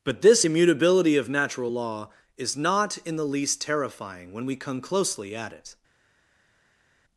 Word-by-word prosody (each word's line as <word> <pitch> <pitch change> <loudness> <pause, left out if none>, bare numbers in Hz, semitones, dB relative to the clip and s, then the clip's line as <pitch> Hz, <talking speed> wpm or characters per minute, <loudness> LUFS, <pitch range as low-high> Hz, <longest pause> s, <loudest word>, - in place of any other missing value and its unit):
But - - -5
this 230 -5 +8
immutability 170 -1 +4
of 130 -4 -1
natural 135 -3 -2
law 115 -3 -7 0.3
is 125 -1 -4
not 200 +7 0
in 165 -1 -7
the 155 -1 -3
least 140 0 -1
terrifying 100 -11 -6
when 115 +4 -9
we 135 0 -5
come 130 0 -8
closely 175 - -3
at 110 -2 -9
it. - - -19
140 Hz, 150 wpm, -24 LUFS, 120-165 Hz, 0.3 s, this